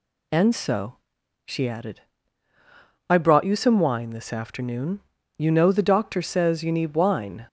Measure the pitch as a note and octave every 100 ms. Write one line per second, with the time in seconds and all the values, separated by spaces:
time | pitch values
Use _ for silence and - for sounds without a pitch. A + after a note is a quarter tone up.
0 | _ _ _ D#3+ G#3+ A#3 - G#2+ G#2 -
1 | _ _ _ _ - - B2+ A2 A2+ -
2 | _ _ _ _ _ _ _ - _ _
3 | _ F3 D#3+ D3+ G3 G#3 B3+ A3 D#3 A#2
4 | A#2 A2+ - A2+ A2+ - B2 A#2+ D3 G3+
5 | _ _ _ - D#3 D#3+ F3 G3 F#3+ G3
6 | A3 F#3 - F#3 E3+ E3 D#3+ E3 D#3+ D3
7 | F#3+ D#3 G2+ F#2+ A#2+